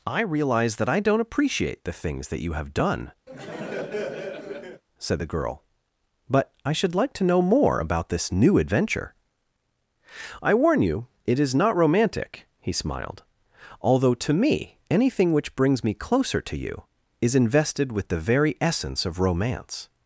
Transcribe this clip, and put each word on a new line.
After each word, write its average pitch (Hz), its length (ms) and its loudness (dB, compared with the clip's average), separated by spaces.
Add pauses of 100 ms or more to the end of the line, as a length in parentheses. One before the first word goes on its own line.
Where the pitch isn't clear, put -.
"I 139 160 -2
realize 135 560 0
that 110 120 0
I 151 100 2
don't 214 220 2
appreciate - 640 -2
the 85 100 -6
things 69 360 -6
that 73 120 -4
you 82 120 -4
have 73 200 -6
done," 117 380 -2 (1900)
said 82 220 -4
the 80 80 -6
girl, 69 380 -6 (680)
"but 135 200 0 (140)
I 139 80 -2
should 170 220 -2
like 233 200 0
to 185 140 0
know 180 140 4
more 185 400 2
about 82 280 -2
this - 220 -4
new 131 260 4
adventure." 101 580 0 (1300)
"I 196 140 4
warn 285 260 4
you, 98 280 0 (160)
it 127 160 2
is 131 140 0
not 190 200 2
romantic," 175 720 0 (140)
he 90 120 -4
smiled, 65 520 -6 (560)
"although 127 340 4
to - 180 -2
me 180 460 0 (100)
anything 196 440 2
which - 240 -2
brings 131 260 2
me 107 100 0
closer - 480 0
to - 160 -8
you 53 280 -8 (360)
is 120 140 2
invested 135 560 2
with 104 180 -4
the 87 100 0
very 127 420 2
essence 73 440 -2
of 87 140 -4
romance." 92 720 -2 (160)